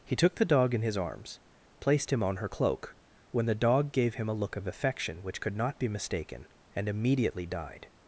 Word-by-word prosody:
He - - -2
took 175 +2 +5
the 225 - +4
dog 130 - +5
in 115 - +1
his 110 -2 0
arms, 90 -3 -6 0.4
placed 145 +1 +2
him 130 -5 +2
on 95 0 0
her - - -4
cloak, - - -2 0.3
when 120 -2 +1
the 110 -2 +2
dog 125 +6 +4
gave 120 -4 +2
him 110 -3 -3
a - - 0
look 105 -1 -3
of 100 -1 -6
affection 90 - -2
which 95 -1 -6
could 105 -2 -3
not 125 +6 -2
be 125 - +1
mistaken, 105 -2 -5 0.3
and 100 +1 -2
immediately 110 -3 +1
died. - - -8
115 Hz, 215 wpm, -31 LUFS, 105-130 Hz, 0.4 s, took